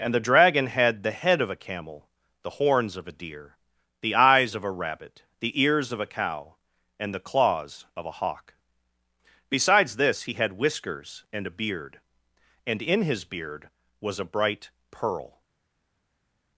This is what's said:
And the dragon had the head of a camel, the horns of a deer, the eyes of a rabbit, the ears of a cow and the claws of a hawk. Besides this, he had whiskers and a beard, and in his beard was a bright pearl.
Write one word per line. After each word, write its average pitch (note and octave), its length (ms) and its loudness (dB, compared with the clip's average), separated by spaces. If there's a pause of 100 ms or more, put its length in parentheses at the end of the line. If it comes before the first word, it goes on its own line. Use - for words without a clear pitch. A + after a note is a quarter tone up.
And A#2 140 -2
the A#2 120 0
dragon D3 380 6
had A#2 380 2
the A2 80 0
head E3+ 300 2
of G2+ 100 0
a F#2 40 -4
camel, D#2 520 -12 (340)
the - 160 -10
horns B2 400 2
of E2+ 100 -12
a F2+ 40 -12
deer, D2 460 -16 (440)
the A2 140 -2
eyes B2+ 400 6
of G2+ 80 -6
a G2+ 80 -4
rabbit, D#2+ 500 -10 (200)
the A#2 200 -4
ears C#3+ 300 0
of A2+ 80 -6
a G#2 80 -4
cow D#2+ 480 -6 (440)
and G2+ 160 -6
the F#2+ 140 -10
claws F2+ 560 0 (140)
of E2 80 -10
a D#2+ 60 -8
hawk. - 420 -6 (960)
Besides C#3 480 4
this, C#3 240 2
he A#2+ 120 -8
had G2+ 240 -2
whiskers F#2+ 680 -6 (100)
and G2+ 120 -6
a F2 100 -10
beard, F#2 440 -8 (680)
and A2+ 160 -4
in F3+ 200 0
his B2+ 240 -4
beard D#2 420 -12 (320)
was G2+ 200 -6
a F#2+ 40 -4
bright G#2 460 -2 (200)
pearl. E2+ 460 -6 (1200)